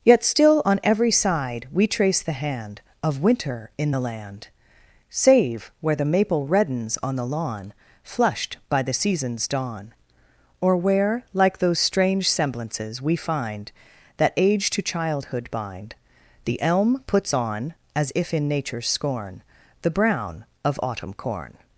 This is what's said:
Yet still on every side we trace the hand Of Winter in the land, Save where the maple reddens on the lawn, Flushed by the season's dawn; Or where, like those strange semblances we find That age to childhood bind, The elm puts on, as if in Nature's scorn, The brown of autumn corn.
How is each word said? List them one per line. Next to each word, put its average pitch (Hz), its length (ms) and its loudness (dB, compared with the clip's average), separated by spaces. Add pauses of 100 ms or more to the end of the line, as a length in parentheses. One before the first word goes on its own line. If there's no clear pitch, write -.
Yet 233 200 8
still 302 420 4
on 196 180 2
every 220 280 2
side 131 600 -2
we 180 140 4
trace 190 380 0
the - 80 -4
hand 123 500 -6 (220)
Of 143 180 0
Winter 147 560 0
in 151 160 0
the 135 100 0
land, 107 460 -8 (640)
Save 165 720 4
where 156 160 0
the 143 80 0
maple 160 420 2
reddens 139 560 0
on 131 140 -4
the 120 100 -4
lawn, 123 460 -6 (300)
Flushed - 560 -2 (100)
by 135 140 2
the 127 100 -2
season's 135 560 -2
dawn; 117 440 -6 (680)
Or 185 160 4
where, 196 560 0
like 190 260 2
those 175 220 2
strange 190 480 0
semblances 120 760 -4
we 160 140 2
find 110 560 -6 (460)
That 156 180 2
age 202 340 2
to 190 120 -4
childhood 143 680 -4
bind, 101 440 -8 (500)
The - 180 -2
elm 208 440 2
puts 196 280 0
on, 117 400 -4 (220)
as 147 180 -2
if - 180 -2
in 147 140 0
Nature's 135 420 -4
scorn, 107 540 -4 (400)
The 170 80 2
brown 123 540 -2 (200)
of 143 160 0
autumn 104 340 -4
corn. 87 440 -8 (180)